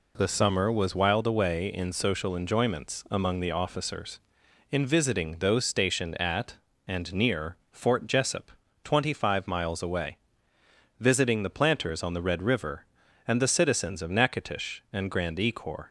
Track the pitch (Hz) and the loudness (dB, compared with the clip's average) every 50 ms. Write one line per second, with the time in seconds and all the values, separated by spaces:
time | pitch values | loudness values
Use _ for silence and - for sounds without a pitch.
0 | _ _ _ - 98 92 - - 110 101 95 92 95 110 117 110 95 87 - 92 | _ _ _ 0 0 0 4 2 4 4 4 2 2 2 2 0 0 0 2 2
1 | 98 101 104 110 110 117 113 110 98 87 85 82 92 101 85 90 90 90 90 - | 4 4 4 4 2 0 2 2 2 2 0 0 -2 -4 -4 -4 -4 -4 -4 0
2 | - 101 95 - - 98 90 87 87 85 107 110 123 117 90 73 - - - - | 0 0 0 0 -2 -2 -2 -2 -2 0 2 2 2 2 0 -4 -8 -10 -10 -12
3 | - - 107 98 95 92 90 90 90 87 82 85 90 - - 95 - - - 82 | -6 -4 -2 0 0 0 0 0 -2 -2 0 -2 -2 -2 -4 -8 -6 -6 -8 -8
4 | 85 - - - _ _ _ _ _ _ _ _ _ _ - 139 143 127 151 165 | -10 -12 -14 -16 _ _ _ _ _ _ _ _ _ _ -2 -2 0 2 2 2
5 | 156 131 107 98 82 78 82 82 92 98 110 123 120 - - - 98 90 - - | 2 2 0 0 -2 -2 -4 0 2 2 2 2 0 0 0 2 2 2 0 -2
6 | 90 85 82 - 87 87 85 101 - - - _ _ _ _ _ _ - 95 90 | -4 -4 -4 -2 -2 -2 0 -2 -4 -6 -12 _ _ _ _ _ _ -6 -4 -4
7 | 85 82 82 92 113 127 95 78 76 82 85 _ _ _ _ - - 120 123 - | -4 -4 0 0 2 2 0 -2 -4 -8 -10 _ _ _ _ -2 0 2 2 2
8 | - - - 131 131 - - - - - - _ _ _ _ _ _ - 147 147 | 0 0 2 2 2 0 -4 -6 -10 -14 -20 _ _ _ _ _ _ 0 2 2
9 | 143 156 143 - - 104 98 98 95 - 90 87 85 82 82 - - 87 90 87 | 2 0 -2 0 0 2 2 0 0 -2 -2 -2 -2 -2 -4 -4 -4 -4 -2 -2
10 | 80 69 - _ _ _ _ _ _ _ _ _ _ _ _ _ _ _ _ _ | -4 -4 -8 _ _ _ _ _ _ _ _ _ _ _ _ _ _ _ _ _
11 | 110 127 131 127 135 120 113 107 101 95 - - 143 156 156 - - 82 80 - | 2 4 4 6 4 2 2 0 0 -4 0 2 2 2 2 2 0 -4 -4 -2
12 | - 87 85 87 85 90 87 82 90 113 131 113 - 76 71 - - _ _ _ | -4 -4 -4 -2 0 0 0 0 2 0 0 0 -2 -8 -8 -10 -14 _ _ _
13 | _ _ _ _ _ - 117 120 131 123 - - 175 147 123 - - 85 78 78 | _ _ _ _ _ 0 2 2 2 2 4 4 4 2 2 0 -2 -4 -6 -6
14 | 82 82 92 110 127 127 - - - - 76 - - - - - _ _ - 98 | -6 0 4 4 4 4 2 -6 -6 -6 -8 -8 -6 -8 -8 -12 _ _ -4 -4
15 | 95 95 - 98 87 85 80 85 104 117 - - - 80 76 - - - | -4 -2 0 0 -2 0 0 0 0 0 -2 -4 -8 -8 -8 -8 -10 -12